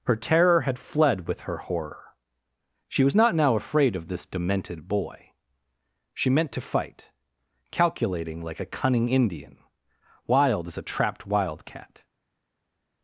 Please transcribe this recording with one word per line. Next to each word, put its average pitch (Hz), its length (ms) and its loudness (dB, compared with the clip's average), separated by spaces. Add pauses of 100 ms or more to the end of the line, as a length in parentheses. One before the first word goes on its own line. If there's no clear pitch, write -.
Her 120 120 2
terror 170 460 4
had 127 180 -4
fled 113 480 0
with - 140 -4
her 85 160 -6
horror. - 580 -8 (720)
She - 160 0
was 139 120 4
not 214 220 4
now 147 200 4
afraid 139 400 2
of 82 120 -6
this 87 180 -4
demented 87 640 -4
boy. 98 440 -4 (840)
She - 140 0
meant 143 240 2
to - 80 -6
fight, - 500 -6 (600)
calculating 90 720 0
like 82 180 -6
a 95 60 -4
cunning 123 440 0
Indian, 107 500 0 (680)
wild 120 400 2
as - 100 -6
a 90 60 -6
trapped - 440 -4
wildcat. 98 760 -4 (1040)